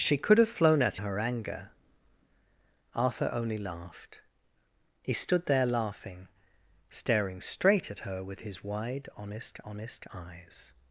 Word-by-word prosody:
She 145 - +4
could 215 +10 +6
have 230 -1 +7
flown 160 -9 +5
at 110 -8 +2
her 100 0 -4
anger. 115 0 -4 1.2
Arthur 120 -2 0
only 115 -2 -2
laughed. 85 -4 -10 0.8
He - - -2
stood 180 -1 +2
there 135 -2 +4
laughing, 100 -6 -4 0.6
staring 95 -5 0
straight 195 0 +4
at 100 - -9
her 95 -1 -6
with 95 +1 -10
his 100 -5 -10
wide 115 +7 -5
honest 105 +2 -7
honest 105 +2 -9
eyes. 85 -5 -14
105 Hz, 130 wpm, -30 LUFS, 95-130 Hz, 1.2 s, have